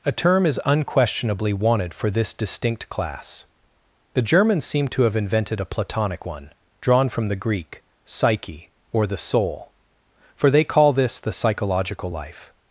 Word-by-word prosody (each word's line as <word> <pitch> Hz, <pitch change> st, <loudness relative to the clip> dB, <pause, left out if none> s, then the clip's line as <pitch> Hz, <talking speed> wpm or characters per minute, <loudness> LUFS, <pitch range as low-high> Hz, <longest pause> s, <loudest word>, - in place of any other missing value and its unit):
A -, -, 0 dB
term 185 Hz, +1 st, +3 dB
is 145 Hz, -, +2 dB
unquestionably 120 Hz, -7 st, +1 dB
wanted 100 Hz, -4 st, 0 dB
for 105 Hz, -, -3 dB
this 110 Hz, +2 st, 0 dB
distinct 115 Hz, +2 st, -1 dB
class. -, -, -6 dB, 0.7 s
The 125 Hz, -, +2 dB
Germans 185 Hz, -, +4 dB
seem 145 Hz, -1 st, +2 dB
to 130 Hz, -, +1 dB
have 115 Hz, -2 st, +1 dB
invented 110 Hz, 0 st, -1 dB
a -, -, -5 dB
Platonic 105 Hz, -2 st, -4 dB
one, 75 Hz, -4 st, -11 dB, 0.3 s
drawn 130 Hz, +1 st, +3 dB
from 115 Hz, -2 st, -4 dB
the 100 Hz, -, -2 dB
Greek, 95 Hz, -6 st, -5 dB, 0.2 s
psyche, 85 Hz, -7 st, 0 dB, 0.2 s
or 110 Hz, -2 st, +1 dB
the 100 Hz, 0 st, -5 dB
soul; 85 Hz, -, 0 dB, 0.6 s
for 140 Hz, -, +4 dB
they 150 Hz, +2 st, +6 dB
call 150 Hz, -1 st, +4 dB
this 130 Hz, -2 st, +1 dB
the 110 Hz, -, -5 dB
psychological 95 Hz, -4 st, -1 dB
life. 75 Hz, -4 st, -12 dB
110 Hz, 155 wpm, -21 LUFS, 100-130 Hz, 0.7 s, they